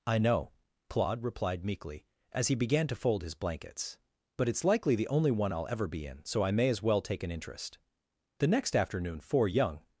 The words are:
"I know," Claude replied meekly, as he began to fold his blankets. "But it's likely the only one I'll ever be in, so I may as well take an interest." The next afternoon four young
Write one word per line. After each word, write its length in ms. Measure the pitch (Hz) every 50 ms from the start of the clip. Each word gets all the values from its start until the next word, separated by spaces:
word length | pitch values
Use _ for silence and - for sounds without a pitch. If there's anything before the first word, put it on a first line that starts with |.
| _
"I 100 | 117 113
know," 340 | 110 107 117 117 85 67 - - _ _ _ _ _ _ _
Claude 320 | - 120 98 82 110 120
replied 420 | 113 120 104 - 104 90 92 87 90
meekly, 420 | 101 98 - - 76 73 76 _ _ _ _ _ _
as 160 | - - 120
he 80 | - 139
began 320 | 113 123 110 139 151 160
to 80 | 147 -
fold 260 | - - 127 110 95
his 140 | 85 80 76
blankets. 640 | _ 95 87 82 76 - 82 - - - - - _ _ _ _ _ _ _ _
"But 140 | - 127 120
it's 160 | 113 - -
likely 300 | 185 214 233 - 151 123
the 120 | 104 110 -
only 220 | 135 151 160 147
one 220 | 120 104 104 98 90
I'll 140 | 82 82
ever 200 | - 120 110 104
be 200 | 82 - 80 76
in, 180 | 69 65 71 -
so 160 | - - 113
I 100 | 98 95
may 180 | 101 110 123 135
as 140 | 120 98 104
well 180 | 113 107 101
take 220 | - - 104 - -
an 80 | 87
interest." 460 | 85 80 76 - - - - - - _ _ _ _ _ _ _ _ _ _ _ _ _
The 80 | 143
next 280 | 151 208 277 269 - -
afternoon 440 | 120 95 - - 92 87 87 82 78
four 280 | - - - 135 113
young 340 | 98 90 123 131 95 76 76 _ _ _ _